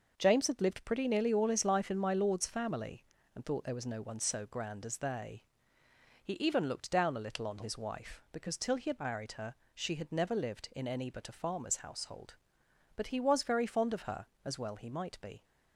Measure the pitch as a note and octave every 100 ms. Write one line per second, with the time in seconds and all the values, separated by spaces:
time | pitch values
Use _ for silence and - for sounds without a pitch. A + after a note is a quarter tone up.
0 | _ _ F#3+ B3 - C4+ F#3 - - A#3
1 | C4 G#3+ A#3 G#3+ A3 A3 G3+ G3 - F#3+
2 | F#3+ F#3+ G3+ F#3 - A3+ A#3 B2+ A2 B2
3 | _ _ _ - B2+ C#3 - B2 B2 A2
4 | G2+ A2+ - A2 G#2 B2 A2 G#2 A2+ -
5 | C#3 B2 G#2+ A2+ _ _ _ _ _ _
6 | - - - G3+ D#4 D4 C#3+ B2 - F3+
7 | F3 B2 G#2+ - A2 G#2 A#2 - G#2+ G#2+
8 | A2 - _ D#3+ F3 - - B3+ D4+ C#4
9 | C3+ A2 A2 - A2 - _ - - D#3
10 | D#3 D#3+ F3 A3+ B2 G#2 - - B2+ B2+
11 | B2+ A#2 - - E3 F3+ B2 - D3+ D3+
12 | - - - - _ _ _ _ _ -
13 | G#3+ B3+ B3+ C#4 - A#3 A#3 A3+ A#3 G#3+
14 | - F#2+ - _ C#3 C3+ A2+ G#2 A#2 C#3+
15 | F#3 - G2+ - _ _ _